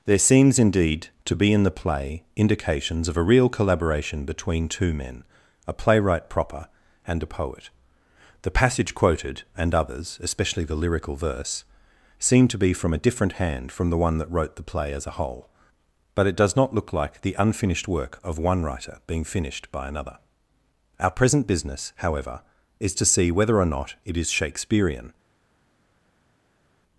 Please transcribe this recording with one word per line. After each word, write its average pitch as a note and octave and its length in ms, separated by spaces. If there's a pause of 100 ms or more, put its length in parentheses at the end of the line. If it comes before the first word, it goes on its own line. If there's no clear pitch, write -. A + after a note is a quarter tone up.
There G2+ 140
seems, C3+ 380
indeed, F2+ 520 (160)
to - 100
be G2+ 180
in G#2 80
the F#2+ 160
play C#2+ 460 (120)
indications E2 720
of D#2+ 80
a E2+ 80
real A#2+ 260
collaboration D#2+ 760
between E2 420
two E2+ 280
men, B1+ 280 (440)
a C#2+ 60
playwright G2+ 540
proper, - 420 (360)
and E2+ 160
a D#2 60
poet. - 420 (720)
The - 80
passage B2 460
quoted, D#2 480 (120)
and E2+ 200
others, D#2 480
especially - 400
the D#2 160
lyrical D#2+ 360
verse, C2+ 500 (520)
seem B2+ 300
to A#2 100
be F#2 160
from E2+ 220
a E2+ 80
different G#2+ 320
hand C2+ 400
from F2+ 160
the E2+ 80
one E2 200
that D#2 140
wrote E2 240
the D2+ 80
play D2 300
as C#2 120
a D2+ 120
whole; B1+ 320 (640)
but G2 120
it F#2+ 100
does G#2 200
not C3 180
look G#2 200
like D2 260
the F#2+ 180
unfinished G2+ 480
work D2+ 380
of E2+ 140
one F2 260
writer - 420
being D#2+ 200
finished - 440
by C2+ 160
another. C#2+ 340 (800)
Our F#2 140
present B2+ 340
business, C#2+ 520
however, C2+ 420 (400)
is G2+ 140
to - 120
see F2 260
whether G#2+ 280
or F2+ 60
not C#2+ 300 (100)
it F2 100
is E2 140
Shakespearean. D2+ 840 (1900)